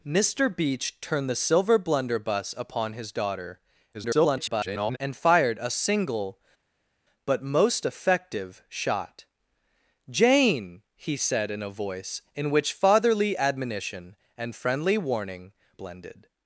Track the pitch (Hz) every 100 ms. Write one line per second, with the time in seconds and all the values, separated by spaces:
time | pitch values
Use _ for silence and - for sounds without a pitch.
0 | 147 165 208 - 269 175 147 131 - _
1 | - 151 135 120 - 160 190 226 175 143
2 | 127 117 104 101 98 - 123 120 110 110
3 | 107 - 101 95 90 90 _ _ _ 110
4 | 117 139 160 131 - 110 104 104 107 127
5 | 139 135 170 170 127 110 120 - - 208
6 | 170 113 98 98 _ _ _ _ _ _
7 | _ _ - 131 135 147 220 - 139 -
8 | - 180 _ 107 95 - _ - - 104
9 | 87 - _ _ _ _ _ _ _ _
10 | - 123 240 277 254 139 92 87 _ _
11 | - 139 - 120 104 104 101 101 101 92
12 | 95 - _ - 147 147 147 - 190 214
13 | 233 214 208 190 139 131 127 104 - 95
14 | 90 - _ - 120 - 127 135 170 220
15 | 151 117 98 92 92 _ _ - 95 90
16 | 82 95 _ _